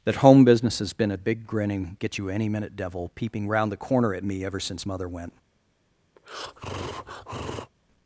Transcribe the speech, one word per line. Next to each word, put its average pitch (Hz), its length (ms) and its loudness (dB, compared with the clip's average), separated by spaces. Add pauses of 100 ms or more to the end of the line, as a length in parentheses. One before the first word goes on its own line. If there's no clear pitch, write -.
"That 110 120 -2
Home 135 300 10
business 120 340 4
has 98 140 -6
been 104 180 0
a 98 60 -4
big, 110 280 -4
grinning, 101 540 -4
'Get - 180 -6
you 98 140 -6
any 107 180 -4
minute 104 260 -6
devil,' 92 420 -8
peeping 107 320 -6
'round 107 220 0
the 98 60 -6
corner 120 380 0
at 90 100 -8
me 95 220 -4
ever 98 120 -6
since 92 300 -8
mother 92 220 -6
went. 87 240 -12 (2750)